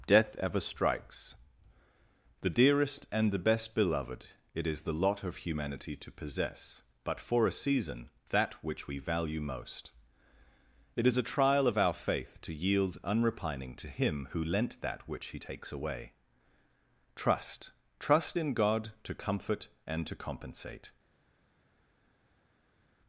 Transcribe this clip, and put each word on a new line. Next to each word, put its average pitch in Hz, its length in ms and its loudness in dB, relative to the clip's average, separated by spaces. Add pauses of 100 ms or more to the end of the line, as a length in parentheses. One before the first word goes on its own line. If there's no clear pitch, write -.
Death 107 320 8
ever 95 200 0
strikes - 760 0 (1040)
the 95 80 0
dearest 135 600 4
and 110 200 2
the 95 80 0
best 110 360 2
beloved. 69 520 0 (260)
It 82 120 -2
is 78 160 0
the 80 120 -2
lot 95 300 2
of 87 140 -4
humanity 73 580 -4
to - 160 -16
possess - 680 -4 (220)
but 82 160 -4
for 117 280 2
a 90 40 4
season 82 580 -2 (220)
that 104 320 2
which 78 260 -4
we 69 120 -6
value 80 420 -2
most. 65 500 -8 (1040)
It 117 100 4
is 120 100 6
a 123 60 2
trial 139 440 2
of 110 120 2
our 92 140 4
faith - 500 -4
to 82 100 -6
yield 92 500 2
unrepining 85 760 -2
to - 100 -6
him 73 440 -2
who 82 120 -2
lent 95 380 -2
that 53 260 -6
which 76 200 -6
he 71 120 -10
takes - 360 -8
away. 69 400 -6 (1000)
Trust - 560 -2 (280)
trust 160 400 2
in 156 180 0
God 110 380 2 (120)
to 90 120 -4
comfort - 520 -2 (200)
and 80 200 -2
to - 80 -6
compensate!" - 800 -10 (2250)